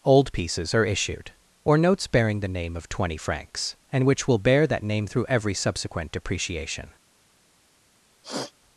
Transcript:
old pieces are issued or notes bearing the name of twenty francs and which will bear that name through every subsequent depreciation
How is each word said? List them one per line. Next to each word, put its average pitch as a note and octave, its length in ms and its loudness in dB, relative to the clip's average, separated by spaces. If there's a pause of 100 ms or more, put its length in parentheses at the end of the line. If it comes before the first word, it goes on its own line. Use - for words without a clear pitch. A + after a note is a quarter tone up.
old C3+ 300 6
pieces E2+ 420 -4
are A2 120 4
issued F2+ 460 -4 (300)
or D3+ 140 4
notes F3 320 2
bearing A2 320 2
the G2 80 -4
name F2 260 -4
of E2 140 -8
twenty E2+ 300 -4
francs - 580 -6 (160)
and C3 140 2
which C3+ 200 2
will B2 120 4
bear C3 280 4
that B2+ 160 -4
name G#2+ 240 -2
through A2 240 -2
every G#2+ 260 0
subsequent F#2+ 580 -4
depreciation E2 760 -6 (1900)